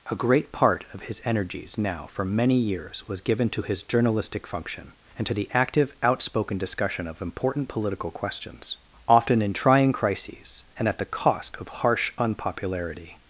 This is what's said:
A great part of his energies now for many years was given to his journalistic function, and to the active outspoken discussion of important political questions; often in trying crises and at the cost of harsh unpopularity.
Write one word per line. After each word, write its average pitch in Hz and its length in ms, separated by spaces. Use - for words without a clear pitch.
A 113 60
great 127 360
part - 420
of 95 100
his - 200
energies 104 540
now 92 320
for - 160
many 117 320
years 101 500
was 95 140
given 113 300
to 110 100
his 98 220
journalistic 113 640
function, - 480
and 107 100
to - 80
the 104 180
active 135 500
outspoken 113 560
discussion 95 480
of 82 160
important 127 460
political 101 420
questions; - 680
often 117 340
in 101 100
trying 135 400
crises - 720
and 110 80
at 101 120
the 98 60
cost - 520
of - 120
harsh - 500
unpopularity. 90 1000